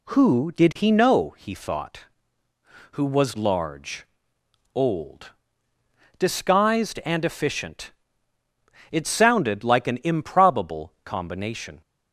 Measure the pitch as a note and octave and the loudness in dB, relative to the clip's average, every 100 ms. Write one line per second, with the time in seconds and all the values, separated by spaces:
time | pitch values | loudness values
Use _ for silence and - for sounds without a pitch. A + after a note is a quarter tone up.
0 | - - B3+ B2 D#3+ - E3+ - G#3 G#3+ | 0 4 4 4 0 2 2 4 2 4
1 | B3 F3+ D2+ - - F#2 - D2+ C#2+ - | 4 4 0 -10 -14 -10 -6 -6 -6 -16
2 | - _ _ _ _ _ _ - - - | -20 _ _ _ _ _ _ -20 -14 -6
3 | C#3+ C#3 C#3 G#2+ G#2+ F2+ D#2+ C#2+ C#2 - | -2 0 0 0 -2 0 -4 -10 -14 -16
4 | _ _ _ _ _ _ _ - C3+ F2+ | _ _ _ _ _ _ _ -2 -2 -2
5 | C#2 C2+ - _ _ _ _ _ _ _ | -8 -16 -20 _ _ _ _ _ _ _
6 | _ _ F3+ - - F#3+ G#3+ A3+ G#3+ - | _ _ -2 -2 0 2 2 0 -4 -8
7 | - E3 E3 - D3 - E2 - - _ | -6 -4 -4 -4 -4 -4 -10 -14 -20 _
8 | _ _ _ _ _ _ _ _ - D#3+ | _ _ _ _ _ _ _ _ -6 -6
9 | D3 - A#3 A#3 B2 G#2 A#2 B2 - B2 | -4 4 4 4 0 -2 2 2 2 -4
10 | E3 E3 - F3+ F#3+ B2 F2 D#2+ D#2 _ | -2 -4 0 4 4 4 -6 -8 -12 _
11 | - F#2+ F2 F2+ G#2 A2+ - D2 _ _ | -8 -8 -6 -8 -8 -8 -14 -18 _ _
12 | _ | _